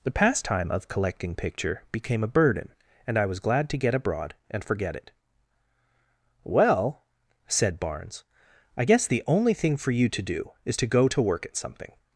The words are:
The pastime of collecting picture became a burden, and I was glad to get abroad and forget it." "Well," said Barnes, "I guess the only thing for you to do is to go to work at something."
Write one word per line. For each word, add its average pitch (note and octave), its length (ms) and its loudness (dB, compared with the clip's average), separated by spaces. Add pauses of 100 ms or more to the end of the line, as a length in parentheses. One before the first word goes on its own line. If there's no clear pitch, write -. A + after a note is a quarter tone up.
The C3+ 80 -2
pastime A#2 600 0
of F#2 160 -4
collecting F#2 480 -2
picture E2 560 -4
became A2+ 320 -2
a G#2+ 40 -2
burden, C3 460 2 (320)
and A2+ 140 -2
I G#2 60 2
was F#2 140 -4
glad C3 300 0
to D3 80 -4
get B2+ 160 0
abroad D#2+ 400 -2 (160)
and G#2 140 -6
forget F#2 320 -4
it." - 160 -14 (1300)
"Well," B2+ 600 2 (440)
said F2+ 320 0
Barnes, E2 440 -8 (520)
"I B2 100 -2
guess A3+ 220 4
the - 220 -2
only G#3+ 260 4
thing D3+ 220 0
for C#3 160 -2
you A#2+ 180 4
to - 120 -4
do E2+ 300 -6 (120)
is - 140 -2
to B2+ 100 0
go B2 220 4
to C3 160 2
work F2+ 220 0
at - 120 -12
something." - 360 -10 (240)